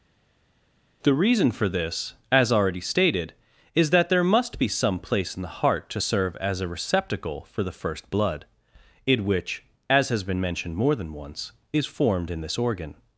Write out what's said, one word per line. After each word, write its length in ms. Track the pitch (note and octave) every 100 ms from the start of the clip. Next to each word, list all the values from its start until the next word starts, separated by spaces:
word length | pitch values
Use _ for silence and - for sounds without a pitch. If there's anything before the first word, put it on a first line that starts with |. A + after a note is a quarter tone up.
| _ _ _ _ _ _ _ _ _ _
The 100 | D3 C3+
reason 360 | G#3 A#3+ C#3
for 160 | - G2+
this, 460 | F2+ E2 - - - _
as 200 | C3+ A#2
already 300 | A2+ G2 F2+
stated, 520 | - - F#3 G2 D#2+ - _ _ _
is 160 | - D#3
that 200 | F3 F3
there 140 | F3+
must 360 | F3 A3 A#3+ -
be 80 | A#2+
some 320 | - A2+ F2+
place 360 | - G#2+ F#2 -
in 60 |
the 60 | F2+
heart 420 | - C#3+ F2 -
to 120 | G#2+
serve 360 | - G#2+ F#2 -
as 220 | G2 F#2
a 80 | F2+
receptacle 800 | F2 - F#3+ - F#2+ E2 C#2+ -
for 140 | -
the 80 | F#2
first 400 | - E2+ D#2+ _
blood; 340 | G2+ G#2 D2+ - _ _ - - _ -
in 180 | B2
which, 380 | G2 F#2 - - _ _ _
as 200 | C#3 C3+
has 160 | A2+
been 160 | F#2+ F#2
mentioned 340 | F#2 E2+ F2+
more 200 | E2 C3 C#3
than 160 | E2
once, 400 | D2 C#2+ D2 - _ _
is 140 | D3+
formed 440 | C#3 - C3+ F#2 F2
in 120 | E2
this 160 | D#2 -
organ. 380 | A#2+ G2 D#2 - _